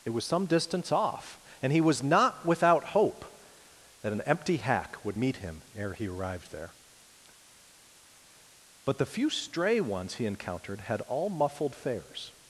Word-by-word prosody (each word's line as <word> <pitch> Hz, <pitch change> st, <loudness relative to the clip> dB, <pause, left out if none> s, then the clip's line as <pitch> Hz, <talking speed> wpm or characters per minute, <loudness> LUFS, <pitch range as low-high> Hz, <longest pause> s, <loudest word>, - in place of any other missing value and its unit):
It 115 Hz, -, -3 dB
was 115 Hz, -1 st, -2 dB
some 170 Hz, +3 st, +1 dB
distance 165 Hz, 0 st, +1 dB
off; -, -, 0 dB, 0.2 s
and 130 Hz, -, +1 dB
he 160 Hz, +2 st, +6 dB
was 160 Hz, -6 st, +4 dB
not 145 Hz, +4 st, +4 dB
without 170 Hz, -2 st, +5 dB
hope -, -, +2 dB, 0.8 s
that 105 Hz, -, -3 dB
an 105 Hz, -1 st, -3 dB
empty 165 Hz, +4 st, +1 dB
hack 130 Hz, -5 st, -2 dB
would 105 Hz, +1 st, -5 dB
meet 130 Hz, +2 st, 0 dB
him 80 Hz, -1 st, -11 dB
ere 100 Hz, -2 st, -6 dB
he 110 Hz, 0 st, -6 dB
arrived 90 Hz, -2 st, -8 dB
there. -, -, -12 dB, 2.1 s
But 135 Hz, 0 st, 0 dB
the 140 Hz, -, +2 dB
few 270 Hz, +7 st, 0 dB
stray 235 Hz, -, +1 dB
ones 95 Hz, -, -4 dB
he 120 Hz, -, -2 dB
encountered 100 Hz, 0 st, -7 dB
had 105 Hz, +1 st, -3 dB
all 190 Hz, -, -2 dB
muffled 145 Hz, -, -1 dB
fares. -, -, -7 dB
140 Hz, 160 wpm, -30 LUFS, 105-170 Hz, 2.1 s, he